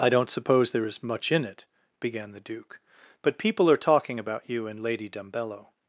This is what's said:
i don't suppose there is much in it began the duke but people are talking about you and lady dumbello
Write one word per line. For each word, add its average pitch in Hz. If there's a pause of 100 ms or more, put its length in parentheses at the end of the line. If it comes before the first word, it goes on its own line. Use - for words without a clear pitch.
i 127
don't 123
suppose 127
there 110
is -
much 117
in 156
it 98 (340)
began 110
the 101
duke 110 (420)
but 147
people 214
are 143
talking 139
about 110
you 117
and 107
lady 110
dumbello 104 (160)